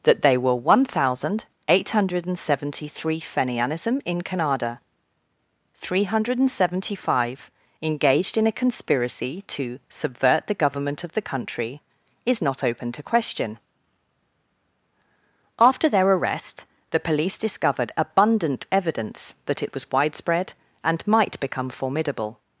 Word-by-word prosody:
That - - +5
they 135 -3 +7
were 125 0 +2
one 125 - +5
thousand 140 - -1 0.2
eight 190 - +4
hundred 180 -4 0
seventy 145 -2 -2
three 160 +1 -4
FENIANISM 155 - -1
IN 175 0 -3
CANADA 140 -10 -2 1.0
three 190 +3 0
hundred 240 +6 +1
seventy 190 -1 0
five 125 +2 -2 0.3
engaged 155 +2 +2
in 220 0 +4
a - - +3
conspiracy 185 - -1
to" 130 -10 -4
subvert 130 0 +1
the 210 - -1
government 145 -1 -1
of 175 - -8
the 220 - -1
country" 130 - -5 0.4
is 250 -1 +1
not 135 -4 -1
open 120 0 -1
to 145 - -8
question. 180 - 0 2.0
After 255 +6 +6
their 195 -8 +4
arrest 190 -2 0 0.2
the 160 - +1
police 160 +4 0
discovered 140 - 0
abundant 190 - +2
evidence 165 - 0
that - - -2
it - - -5
was - - -2
widespread 155 +6 +1 0.3
and 165 +1 0
might 215 0 +3
become 130 -2 -4
formidable. 130 -4 -4
160 Hz, 125 wpm, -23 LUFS, 130-195 Hz, 2.0 s, they